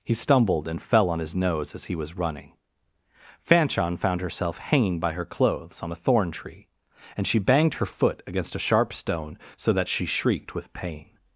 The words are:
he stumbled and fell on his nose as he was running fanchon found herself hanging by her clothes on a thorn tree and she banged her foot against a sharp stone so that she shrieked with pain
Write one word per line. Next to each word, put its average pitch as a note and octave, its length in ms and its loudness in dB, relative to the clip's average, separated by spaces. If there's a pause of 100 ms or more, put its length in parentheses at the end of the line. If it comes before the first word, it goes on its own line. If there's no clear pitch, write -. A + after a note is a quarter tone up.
he A#2 100 -2
stumbled G2+ 540 2
and E2 140 -4
fell G#2 280 4
on E2+ 100 0
his D#2+ 160 -6
nose F2 400 0
as - 100 -10
he F#2 100 -4
was D#2+ 220 -6
running D#2+ 360 -4 (880)
fanchon G#2+ 580 2
found F2+ 240 0
herself F2 360 -4
hanging G2 420 0
by E2 140 -2
her E2+ 120 -4
clothes E2+ 560 -2
on E2+ 100 -6
a E2+ 100 -8
thorn G#2+ 300 2
tree - 380 -12 (480)
and G2+ 120 -2
she A2+ 120 2
banged C#3 360 4
her G#2 100 -2
foot - 420 0
against F#2 280 -4
a G2 40 -4
sharp A2+ 340 2
stone D#2+ 440 -6 (180)
so - 180 0
that F#2 140 0
she - 180 -2
shrieked - 480 -2
with - 200 -8
pain D#2+ 440 -10 (180)